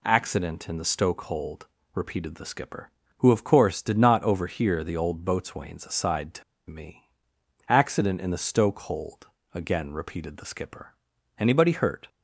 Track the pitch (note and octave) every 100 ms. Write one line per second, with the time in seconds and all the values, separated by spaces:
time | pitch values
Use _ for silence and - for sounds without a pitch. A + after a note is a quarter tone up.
0 | G#2+ A2+ - G2+ F2 E2 - E2 D#2+ -
1 | F#2 E2+ - D#2 D2+ D2+ - _ _ -
2 | - F#2 D#2 E2 - - - - - _
3 | _ _ B2+ A2+ - D3 G#2 - - G#2+
4 | A#2+ A2 G#2+ F#2+ F2 - A2 E2 D#2+ E2
5 | E2+ E2 F2 F#2 - - D2+ E2 - -
6 | F#2 D2+ D2+ - - _ - D#2+ D#2 -
7 | _ _ _ _ _ _ - B2+ C#3+ -
8 | G2+ F#2+ F#2 F2 - - G#2 G2+ - D#2
9 | - - - _ _ F2 E2 E2+ D2 D2+
10 | D#2+ F2+ D#2 D2+ - - D#2+ - - _
11 | _ _ _ - A2+ C#3 E3+ E3 - -
12 | - _